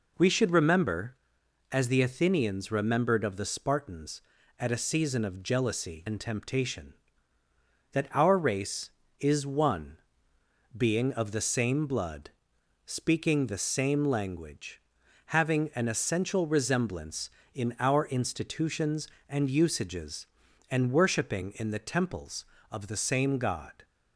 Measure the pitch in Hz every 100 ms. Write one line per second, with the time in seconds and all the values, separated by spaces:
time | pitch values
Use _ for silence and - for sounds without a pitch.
0 | _ - 185 - 214 170 151 185 131 85
1 | 113 _ _ _ _ _ _ 131 123 131
2 | 127 - 175 185 110 98 - 107 107 117
3 | 120 113 107 95 101 - - 143 - 82
4 | 78 - _ _ _ _ 120 117 - 160
5 | 156 127 107 92 92 127 127 - 92 80
6 | 85 104 - 107 - 131 127 - 71 -
7 | _ _ _ _ _ _ _ _ _ 139
8 | 139 135 165 190 147 98 101 - - _
9 | _ _ 143 147 139 139 151 90 73 78
10 | _ _ _ _ _ _ _ 107 117 107
11 | 131 120 107 107 - - 120 139 147 127
12 | 85 76 - _ _ _ _ _ - -
13 | - 160 165 147 123 98 - - 135 147
14 | 147 120 98 87 78 71 - - _ _
15 | _ _ - 160 156 156 156 127 117 113
16 | - 170 185 190 160 151 127 127 113 87
17 | 78 - - _ _ - 120 117 131 143
18 | 147 127 120 - 107 - 160 - 151 156
19 | - - _ 143 139 139 165 - 95 87
20 | 76 - - _ _ _ _ 127 127 139
21 | 185 - 139 101 95 - 110 107 - 170
22 | 185 82 71 - - - _ 110 101 107
23 | - 131 139 135 120 82 73 - - _
24 | _